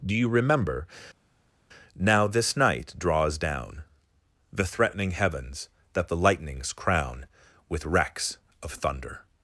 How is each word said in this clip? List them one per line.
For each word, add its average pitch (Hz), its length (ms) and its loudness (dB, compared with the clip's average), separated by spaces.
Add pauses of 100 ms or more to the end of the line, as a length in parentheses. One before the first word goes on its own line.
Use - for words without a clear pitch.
Do 95 120 -2
you 120 140 2
remember, 117 580 2 (1080)
now 104 320 4
this 113 300 0
night 90 400 2
draws 78 400 2
down 71 460 -6 (680)
The 95 140 -2
threatening 98 460 -2
heavens, 71 580 -4 (240)
that 90 160 -2
the 85 80 0
lightnings 80 560 0
crown 64 540 -2 (420)
With 82 160 -4
wrecks - 520 -2 (240)
of - 120 -10
thunder? 69 500 -6 (200)